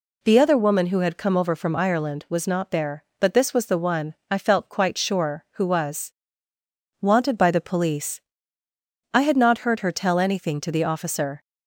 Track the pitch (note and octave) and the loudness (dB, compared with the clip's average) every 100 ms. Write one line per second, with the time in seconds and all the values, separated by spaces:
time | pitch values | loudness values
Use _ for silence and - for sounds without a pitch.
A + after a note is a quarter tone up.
0 | _ _ A3 A3 D4+ C#4 G#3 G3+ F3+ F#3+ | _ _ 4 6 6 4 4 2 0 0
1 | F3 E3 G#3 F#3 F3 D#3+ E3+ D#3+ F#3+ E3+ | -2 -2 -2 0 -2 -2 -2 -2 -2 -2
2 | D3+ C#3+ - E3+ F#3 F#3 - E3 D3+ D3 | -4 -8 -6 -4 -2 -4 -4 -4 -4 -8
3 | _ _ G3 A#3+ C4 B3+ - F3 F3 E3 | _ _ 2 2 2 -2 -2 -2 -2 -4
4 | D3+ - _ G3 - F#3+ - - F#3 - | -6 -12 _ -4 2 0 0 -2 -2 -2
5 | - F#3+ D#3 D3 _ - F#3 F3+ D3 D3+ | -2 -2 -2 -4 _ -4 -2 0 -2 -8
6 | - _ _ _ _ _ _ _ _ _ | -12 _ _ _ _ _ _ _ _ _
7 | G3 A3 B3+ A3+ F3 E3+ - F3 E3+ D3+ | 2 2 2 2 2 2 -2 -2 0 -2
8 | - - _ _ _ _ _ _ _ _ | -6 -12 _ _ _ _ _ _ _ _
9 | _ A#3+ D4 C4+ A#3+ A#3 A#3+ A3 F#3 - | _ 0 2 4 4 2 -2 -2 -2 -2
10 | G3 F3 F#3+ G3 F3 D3 E3+ D#3 D#3+ D#3+ | 0 0 0 -2 -4 -4 -4 -2 -2 -4
11 | E3+ - C#3+ C#3 _ _ | -6 -4 -4 -6 _ _